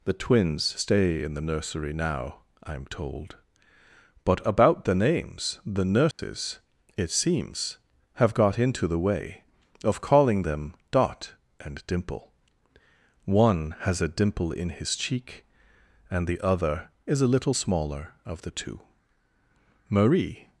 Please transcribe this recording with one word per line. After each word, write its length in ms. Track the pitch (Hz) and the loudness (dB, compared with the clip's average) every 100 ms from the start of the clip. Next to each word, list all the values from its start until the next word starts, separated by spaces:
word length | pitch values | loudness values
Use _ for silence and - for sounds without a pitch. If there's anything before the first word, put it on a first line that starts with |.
The 100 | - | -4
twins 500 | 92 - 123 85 76 | -4 4 4 4 0
stay 580 | - - - 101 92 80 | -4 -4 0 2 4 0
in 140 | 76 | -4
the 120 | 73 78 | -4 -4
nursery 460 | 78 - 78 76 | -4 -4 -6 -6
now, 480 | 78 80 73 64 - _ _ | -4 -4 -4 -8 -12 _ _
I'm 240 | - 71 67 | -12 -10 -10
told. 500 | - 71 69 78 - _ _ _ _ _ - _ _ | -10 -8 -8 -12 -18 _ _ _ _ _ -20 _ _
But 220 | - 90 | 0 2
about 400 | 113 101 131 180 | 2 6 6 4
the 100 | - | 0
names 640 | 92 117 165 - 85 - - | 2 2 0 -4 -8 -8 -8
the 220 | - 98 | -6 -2
nurses, 720 | 92 104 156 - 50 - - - _ _ _ - | 2 4 2 0 -12 -8 -10 -12 _ _ _ -6
it 140 | 85 | -2
seems, 640 | - 165 165 57 - - - _ _ _ | 0 0 0 -4 -8 -10 -10 _ _ _
have 200 | - 113 | 2 2
got 240 | - 104 98 | 4 2 4
into 300 | 127 117 85 | 0 0 0
the 120 | 82 | 2
way 440 | 95 98 - - _ _ _ _ | 0 0 -4 -14 _ _ _ _
of 180 | 110 - | -2 -2
calling 400 | - 143 135 101 | 4 6 6 2
them 340 | 80 76 76 - _ | 0 -4 -6 -12 _
'Dot' 460 | 135 113 - - - _ _ | 0 0 -4 -18 -20 _ _
and 260 | 78 69 | -14 -12
'Dimple.' 480 | - 87 - 55 - _ _ _ _ _ _ _ _ _ | -4 -4 -4 -10 -12 _ _ _ _ _ _ _ _ _
One 500 | - 101 113 87 78 - | 2 6 6 4 -2 -4
has 200 | - 90 | -2 0
a 60 | 82 | -2
dimple 440 | - 104 - 85 | 2 0 0 -4
in 180 | - 87 | -2 -6
his 260 | - 80 | -6 -6
cheek, 500 | - - 127 - - _ _ _ _ _ _ _ | -6 -4 -6 -6 -20 _ _ _ _ _ _ _
and 180 | 92 87 | -4 -2
the 140 | 87 | -2
other 480 | 95 92 82 73 - _ | 0 2 0 -2 -8 _
is 160 | - 139 | -4 0
a 120 | 127 | 2
little 200 | 127 - | 2 0
smaller 600 | 127 - 87 76 71 73 _ | -2 0 -2 -2 -8 -12 _
of 160 | - 82 | -14 -10
the 100 | - | -10
two. 300 | - - 52 - _ _ _ _ _ _ _ _ _ _ | -10 -12 -14 -18 _ _ _ _ _ _ _ _ _ _
Marie 600 | 101 110 180 87 - - _ | 4 4 4 0 -8 -20 _